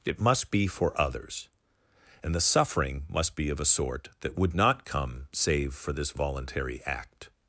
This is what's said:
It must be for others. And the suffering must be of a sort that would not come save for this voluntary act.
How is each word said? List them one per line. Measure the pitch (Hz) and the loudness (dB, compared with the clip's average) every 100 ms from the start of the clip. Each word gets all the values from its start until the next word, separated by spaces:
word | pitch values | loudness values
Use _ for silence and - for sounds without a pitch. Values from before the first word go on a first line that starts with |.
It | - - | -4 0
must | 110 131 - | 2 2 2
be | 107 98 | 2 2
for | - 87 - | 2 0 2
others. | 71 64 - - - _ _ _ _ _ - - | 0 0 -10 -14 -14 _ _ _ _ _ -20 -10
And | - | -2
the | 85 | 0
suffering | - 151 151 - 69 69 76 | 4 4 4 2 0 -4 -4
must | - 82 - | -2 -2 -2
be | 73 | -2
of | 71 | 0
a | 73 | 2
sort | - 65 64 - _ | 2 2 -2 -10 _
that | - - | -6 2
would | 92 | 2
not | 85 110 127 | 4 4 2
come | - 73 67 62 67 | -2 -2 -2 -6 -10
save | - - 73 71 | -2 2 2 0
for | 71 - | -4 -6
this | 71 73 | -4 -4
voluntary | - 73 69 64 - 65 60 | -2 -4 -4 -6 -6 -6 -6
act. | 71 65 - _ - _ | -8 -8 -10 _ -20 _